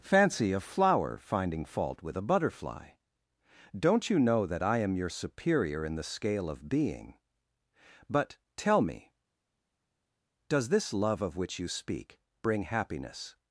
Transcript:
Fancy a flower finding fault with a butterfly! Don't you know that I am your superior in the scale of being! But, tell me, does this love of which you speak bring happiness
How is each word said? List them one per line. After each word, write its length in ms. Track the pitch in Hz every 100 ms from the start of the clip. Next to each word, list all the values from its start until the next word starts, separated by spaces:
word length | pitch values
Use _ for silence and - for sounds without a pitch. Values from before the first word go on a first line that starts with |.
Fancy 500 | - 196 202 - 101
a 80 | 95
flower 580 | - - 190 147 69 55
finding 460 | - 104 92 80
fault 400 | - - 78 67
with 140 | 80 82
a 40 |
butterfly! 680 | 104 190 143 - 73 58 - _ _ _ _ _ _ - - 101
Don't 320 | 160 226 -
you 100 | 185
know 260 | 117 117
that 160 | 90 82
I 180 | 92 117
am 160 | 101
your 140 | 92 90
superior 760 | - 85 - 170 156 82 76
in 100 | 78
the 80 | 80
scale 460 | - - 107 104 85
of 180 | 67 76
being! 500 | 139 131 62 55 - _ _ _ _ _ _ - - -
But, 280 | 147 135 - _ -
tell 240 | 208 208
me, 320 | 92 57 - _ _ _ _ _ _ _ _ _ _ _ _ _ _
does 220 | 143 117
this 220 | 208 -
love 300 | 101 107 104
of 140 | 98 80
which 240 | 90 -
you 80 | 87
speak 500 | - - 78 - _ _ _
bring 220 | 113 107
happiness 720 | 95 113 98 73 62 - - _ _